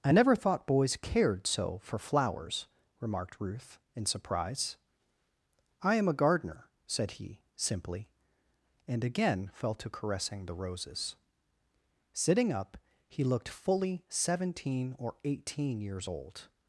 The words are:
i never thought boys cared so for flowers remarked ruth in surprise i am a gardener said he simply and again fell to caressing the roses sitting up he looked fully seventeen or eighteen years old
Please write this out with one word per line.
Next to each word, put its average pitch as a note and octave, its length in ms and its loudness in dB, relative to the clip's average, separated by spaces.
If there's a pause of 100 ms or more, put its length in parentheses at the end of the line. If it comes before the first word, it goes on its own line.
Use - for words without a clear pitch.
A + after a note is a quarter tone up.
i C#3 100 8
never A#3+ 240 10
thought - 320 0
boys C3+ 280 4
cared B2 540 2
so F2+ 320 -2
for - 180 -6
flowers - 680 -2 (320)
remarked G2 420 -4
ruth G#2 380 -6 (160)
in A2 100 -6
surprise F#2+ 720 -4 (1040)
i G3+ 140 2
am G#3 120 2
a D3 120 0
gardener C#3+ 500 2 (160)
said - 260 -2
he - 300 -14 (140)
simply F#2 560 -6 (760)
and A#2+ 160 -2
again B2 500 0
fell A2 200 -4
to - 160 -10
caressing G2+ 560 -6
the F2+ 80 -8
roses F2+ 600 -8 (1000)
sitting G#3+ 400 2
up G2 240 -6 (300)
he - 160 -4
looked B2+ 260 2
fully F#3 580 0
seventeen C#3+ 920 -2
or A#2+ 240 -4
eighteen C#3+ 580 -2
years G2 280 -6
old D2+ 420 -10 (200)